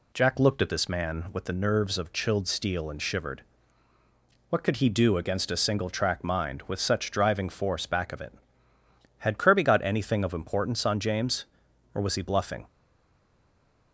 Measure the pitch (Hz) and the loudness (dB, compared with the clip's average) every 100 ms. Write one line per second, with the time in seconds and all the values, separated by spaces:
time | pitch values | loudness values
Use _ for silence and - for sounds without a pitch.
0 | _ - 131 - 135 135 - 82 - 90 | _ 0 0 6 4 4 -2 0 -2 -2
1 | 82 80 87 92 - 92 104 107 101 95 | -2 -4 -4 -6 -4 -2 2 2 0 -4
2 | 80 - - 104 95 - 104 87 78 76 | -6 -4 0 0 0 -2 -2 -2 -4 -6
3 | - 95 76 65 - _ _ _ _ _ | -4 -4 -4 -10 -14 _ _ _ _ _
4 | _ _ _ _ _ 170 - 135 131 104 | _ _ _ _ _ 0 0 2 2 6
5 | 117 90 87 92 - 87 - 104 90 - | 4 4 0 -2 -2 0 0 0 -4 0
6 | 98 85 87 92 73 69 - 95 - 117 | 0 0 -2 -2 -2 -8 -8 -6 0 0
7 | - - 104 101 95 - 98 85 - 87 | 0 2 2 2 -2 -2 -2 -2 -2 -2
8 | 90 71 73 - _ _ _ _ _ _ | -2 -8 -12 -16 _ _ _ _ _ _
9 | _ _ 110 107 185 196 135 107 95 107 | _ _ -4 2 4 6 6 4 4 -2
10 | 98 107 95 87 82 101 101 120 113 104 | 0 0 0 -4 -4 -2 -2 -2 0 0
11 | 107 107 123 - - _ _ _ _ 104 | 0 0 -2 -4 -8 _ _ _ _ -4
12 | 101 - 90 98 - 55 - _ _ _ | -2 -2 0 0 0 -10 -12 _ _ _
13 | _ _ _ _ _ _ _ _ _ | _ _ _ _ _ _ _ _ _